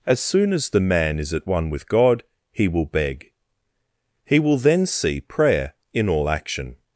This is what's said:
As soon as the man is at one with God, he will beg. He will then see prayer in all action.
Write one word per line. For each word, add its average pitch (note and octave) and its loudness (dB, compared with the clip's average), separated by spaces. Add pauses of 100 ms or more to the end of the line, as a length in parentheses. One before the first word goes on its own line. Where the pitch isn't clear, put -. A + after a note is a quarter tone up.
As E3+ 2
soon G3+ 0
as D#3 -4
the G#2 2
man E2 0
is D2+ -6
at - -6
one E2 -2
with C#2+ -8
God, A#2+ 2 (280)
he G#2 0
will E2+ 0
beg. C#2+ -6 (920)
He D3 2
will D3+ 2
then D#3+ 2
see D2 -4
prayer E2 -2 (180)
in A2 0
all D2+ 0
action. C#2 -6 (200)